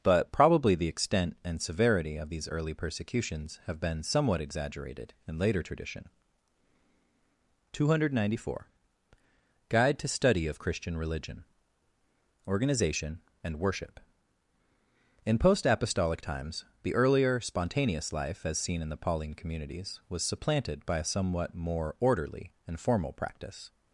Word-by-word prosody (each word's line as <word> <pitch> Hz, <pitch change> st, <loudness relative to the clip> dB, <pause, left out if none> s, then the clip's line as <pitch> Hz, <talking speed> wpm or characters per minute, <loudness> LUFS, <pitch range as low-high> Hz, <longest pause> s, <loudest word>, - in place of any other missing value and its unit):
But -, -, +5 dB
probably 145 Hz, -, +7 dB
the 85 Hz, -1 st, -1 dB
extent 85 Hz, +1 st, 0 dB
and 85 Hz, -2 st, -6 dB
severity 85 Hz, -5 st, +2 dB
of 75 Hz, 0 st, -8 dB
these 80 Hz, -1 st, -6 dB
early 80 Hz, 0 st, -4 dB
persecutions 80 Hz, -, -5 dB
have 85 Hz, -3 st, -6 dB
been 80 Hz, -2 st, -3 dB
somewhat 120 Hz, -, +2 dB
exaggerated 70 Hz, -2 st, -8 dB
in 80 Hz, -, -8 dB
later 95 Hz, 0 st, +2 dB
tradition. -, -, -10 dB, 1.6 s
Two 150 Hz, -, +1 dB
hundred 155 Hz, -2 st, +4 dB
ninety 115 Hz, 0 st, 0 dB
four -, -, -7 dB, 1.0 s
GUIDE -, -, +5 dB
TO -, -, -4 dB
STUDY 80 Hz, -2 st, +3 dB
OF 75 Hz, -, -6 dB
CHRISTIAN 85 Hz, -2 st, -4 dB
RELIGION 80 Hz, -2 st, -6 dB, 1.0 s
Organization 95 Hz, -, +1 dB, 0.2 s
and 80 Hz, -3 st, -6 dB
worship. 95 Hz, +1 st, -3 dB, 1.2 s
In 110 Hz, +1 st, +3 dB
post 190 Hz, -, +5 dB
apostolic 85 Hz, -8 st, +2 dB
times 75 Hz, +2 st, -7 dB, 0.2 s
the -, -, -3 dB
earlier 130 Hz, 0 st, +5 dB
spontaneous 90 Hz, -, -1 dB
life -, -, -5 dB
as -, -, -1 dB
seen 85 Hz, -2 st, -1 dB
in 80 Hz, -, -6 dB
the 75 Hz, -, -7 dB
Pauline 80 Hz, -4 st, -3 dB
communities 80 Hz, +3 st, -8 dB
was 85 Hz, -2 st, -3 dB
supplanted 125 Hz, -, -1 dB
by 80 Hz, -3 st, -1 dB
a -, -, -4 dB
somewhat 90 Hz, -2 st, -1 dB
more 85 Hz, -2 st, -4 dB
orderly 120 Hz, -6 st, 0 dB
and 85 Hz, -1 st, -8 dB
formal 100 Hz, -, +1 dB
practice. -, -, -10 dB
85 Hz, 135 wpm, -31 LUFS, 80-115 Hz, 1.6 s, probably